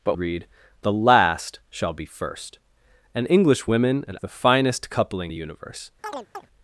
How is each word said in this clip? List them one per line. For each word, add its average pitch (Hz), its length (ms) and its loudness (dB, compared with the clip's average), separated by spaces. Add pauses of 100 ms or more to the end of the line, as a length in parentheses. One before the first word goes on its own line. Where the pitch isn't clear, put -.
But 90 140 0
read, 87 340 -4 (360)
the 104 120 0
last 107 640 4 (100)
shall 85 240 -6
be 78 120 -10
first. - 540 -12 (560)
And 120 140 -4
English 170 380 4
women 127 400 2
and 92 140 -12
The 95 80 -8
finest 131 600 0
coupling 92 440 -4
the 82 80 -10
universe.' - 580 -14 (720)